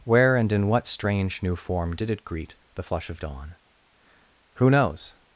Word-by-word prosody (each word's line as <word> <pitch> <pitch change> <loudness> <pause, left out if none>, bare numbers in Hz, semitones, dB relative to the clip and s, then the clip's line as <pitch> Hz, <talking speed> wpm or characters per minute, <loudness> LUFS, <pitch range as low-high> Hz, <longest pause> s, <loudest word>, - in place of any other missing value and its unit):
Where 125 +2 +6
and 115 -4 +1
in 100 -1 +1
what 120 +3 +1
strange 100 -2 0
new 90 -1 -1
form 85 -1 -5
did 110 +7 -5
it 110 -1 -5
greet 80 -2 -10 0.2
the - - -8
flush - - -6
of 85 -1 -12
dawn? 75 +3 -12 1.0
Who 130 +1 +5
knows? 140 -1 +1
100 Hz, 180 wpm, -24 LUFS, 85-115 Hz, 1.0 s, Where